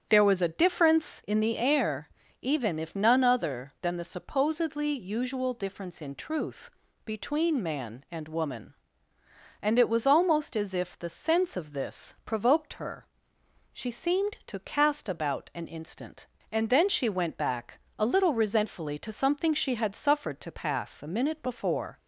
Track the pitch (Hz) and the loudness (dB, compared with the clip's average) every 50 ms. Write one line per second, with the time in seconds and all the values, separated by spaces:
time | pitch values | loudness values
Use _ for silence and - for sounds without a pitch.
0 | _ _ 214 214 208 202 196 170 180 160 - - 320 370 - - 339 320 320 320 | _ _ 4 6 6 6 4 4 2 -2 2 2 2 2 4 4 6 6 6 4
1 | - - - - _ - 208 214 214 226 226 - 233 269 302 294 214 160 139 143 | 2 -2 -14 -12 _ -2 0 2 2 0 0 0 2 2 2 2 2 0 -2 -4
2 | 156 _ _ _ _ _ _ _ - 254 285 294 247 - 160 156 160 - - 196 | -6 _ _ _ _ _ _ _ -2 -2 0 2 0 0 0 -2 -4 -4 -2 2
3 | 202 220 247 262 262 247 254 240 190 151 131 120 131 139 _ _ - 175 175 170 | 4 4 4 6 4 4 2 2 0 -2 -4 -4 -8 -12 _ _ -4 -2 -2 -2
4 | 170 - - 180 _ - - 269 277 311 311 - 330 311 - 294 294 294 294 254 | -6 -6 -8 -10 _ -2 0 0 2 2 0 -2 -2 -2 -2 -2 -2 -2 -2 -4
5 | 180 185 208 233 254 247 269 254 254 254 247 _ 196 190 - - 196 180 - - | -4 -4 -2 -2 -2 -2 -2 -2 -2 -2 -2 _ -4 -6 -6 -6 -10 -10 -8 -8
6 | 160 139 190 - - - 311 311 196 135 - - - - _ _ _ _ _ _ | -8 -8 -8 -10 -6 -4 -2 -2 -2 -4 -6 -12 -20 -20 _ _ _ _ _ _
7 | _ - 214 208 - - 294 302 330 339 320 262 185 165 151 143 123 110 110 131 | _ -8 -8 -8 -6 -4 -2 0 2 2 2 0 0 -2 -2 -2 -4 -6 -8 -12
8 | - _ 175 160 151 156 156 165 160 143 127 113 - 113 - _ _ _ _ _ | -12 _ -8 -8 -8 -4 -2 -2 -2 -2 -2 -6 -10 -14 -20 _ _ _ _ _
9 | _ _ _ _ _ _ - - - - - _ - 208 226 240 240 180 226 226 | _ _ _ _ _ _ -20 -20 -20 -20 -20 _ -2 2 4 4 4 4 4 2
10 | 220 269 285 330 370 370 311 302 294 - - 220 208 190 190 180 180 - - _ | 4 4 6 6 6 4 2 2 0 -2 -2 -2 -2 0 0 -2 -2 -2 -6 _
11 | - 170 - - - - 320 359 370 - - 185 156 151 143 139 131 104 - - | -8 -8 -8 -6 0 2 2 2 2 0 -2 -6 -6 -4 -4 -4 -4 -4 -6 -12
12 | - - - _ _ - 226 208 196 240 285 320 - _ - - 160 110 - - | -16 -16 -18 _ _ -4 -4 0 4 4 4 4 2 _ -12 -8 -8 -8 -8 -10
13 | - _ _ _ _ _ _ _ _ _ _ _ _ _ _ - - 247 233 - | -14 _ _ _ _ _ _ _ _ _ _ _ _ _ _ -6 -6 -6 -6 -4
14 | - 339 359 381 403 415 - - _ - - 190 _ - - 285 294 302 285 - | -2 0 0 2 0 -2 -4 -8 _ -10 -10 -10 _ -4 2 2 2 2 2 -2
15 | - - 175 156 156 143 135 - - - _ 170 170 - 165 160 160 - - - | -6 -6 -4 -2 0 -2 -2 -2 -6 -10 _ -8 -8 -6 -8 -10 -10 -10 -12 -12
16 | 131 95 - - - _ _ _ _ _ - 220 226 208 247 285 370 403 - - | -12 -12 -12 -16 -20 _ _ _ _ _ -2 -2 0 2 4 4 4 2 2 0
17 | 262 226 185 185 175 160 - - 151 139 127 120 - - - - _ _ _ - | 0 0 0 0 -2 -2 -2 -2 -2 -2 -2 -2 -6 -12 -20 -20 _ _ _ -2
18 | 214 240 277 392 381 349 254 226 220 202 196 214 214 208 - - 160 147 147 147 | 0 2 4 4 4 4 4 2 0 2 2 0 0 0 -4 -6 -6 -4 -4 -6
19 | - 220 214 - - 269 294 - - 320 302 - - 277 247 214 226 208 202 - | -6 -8 -4 0 2 2 2 2 2 0 0 0 0 -2 0 0 0 -2 -2 0
20 | - 285 294 294 - 160 135 _ - 170 - - - 160 139 127 107 - - - | 2 2 2 2 0 -8 -8 _ -10 -12 -12 -6 -4 -2 -2 -2 -2 -6 -10 -12
21 | - 151 175 226 262 302 311 _ - 262 233 - - 185 156 131 104 - - _ | -8 -4 -2 0 0 -2 -2 _ -6 -8 -6 -2 0 0 0 0 -2 -6 -10 _
22 | _ | _